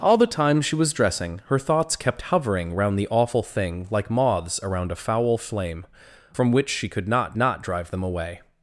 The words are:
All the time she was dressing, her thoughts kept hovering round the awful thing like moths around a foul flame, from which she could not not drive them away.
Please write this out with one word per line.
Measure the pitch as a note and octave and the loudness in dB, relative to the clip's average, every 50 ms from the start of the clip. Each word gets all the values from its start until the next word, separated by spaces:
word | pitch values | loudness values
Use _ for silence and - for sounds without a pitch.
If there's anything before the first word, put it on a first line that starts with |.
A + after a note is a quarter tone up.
All | - F#3+ A3+ | 6 6 6
the | A3 A#3+ | 6 6
time | A3+ - - D3 D3 D3 D3+ C#3+ | 2 4 2 4 4 4 4 2
she | - - | 0 0
was | D#3 D#3+ D#3 - | 2 0 0 2
dressing, | - A#2 F#2+ - - F2+ E2+ E2+ - - | 2 2 2 2 -2 -6 -6 -8 -10 -2
her | - C#3 C3 | -2 -2 0
thoughts | - - D#3 D#3+ D#3+ D#3+ - | 2 2 2 2 2 0 -4
kept | - - B2+ A#2+ - - | -2 -2 -2 -2 -2 -4
hovering | - F3+ F3+ C#3+ A#2 G2 F#2 E2+ E2+ E2+ | 0 0 0 2 2 0 0 -2 -2 0
round | F#2 G2+ G#2 G2 | 0 0 2 2
the | G2 G2+ - | 0 0 2
awful | A2 A#2 A#2+ - - A#2+ G#2 | 2 2 2 2 2 -2 -2
thing | - - A2 F#2+ F2 E2+ F2+ F2+ F#2 | 0 -4 -2 -2 -2 -4 -6 -6 -2
like | G#2+ G#2 G2+ - | -2 -2 -2 0
moths | A2+ B2 C3+ B2+ G#2 F2 E2+ F2 - - - | 0 2 2 2 2 0 -2 -4 -6 -6 -4
around | G2 F#2+ F2+ F2 F2 | -4 -2 -2 -2 -4
a | E2+ | -6
foul | - - - A2 A2+ A#2+ A#2+ A#2 | -6 -4 -2 -2 0 2 2 0
flame, | A2+ - - A2+ G#2 F#2 E2+ E2 E2 E2 _ _ - - - - - _ _ - | 0 -2 -6 -6 -4 -4 -4 -6 -10 -12 _ _ -20 -20 -20 -20 -20 _ _ -2
from | - B2+ A#2+ | 0 2 4
which | A#2+ C3+ C#3+ - | 4 2 2 0
she | - - - G2+ | -4 -6 -6 -4
could | - G#2+ F2 | -4 -6 -2
not | G#2 A#2 B2 A2 D#2+ G2 | 0 0 0 0 -2 -2
not | A2 B2 C3 G2 D#2+ | 0 0 0 0 -4
drive | - - F2+ F2 E2+ - | -6 -6 -4 -4 -4 -6
them | - F#2 | -6 -4
away. | F#2 F#2 F2+ F2 E2 E2+ F2 - - _ _ _ | -4 -4 -4 -4 -6 -6 -8 -14 -18 _ _ _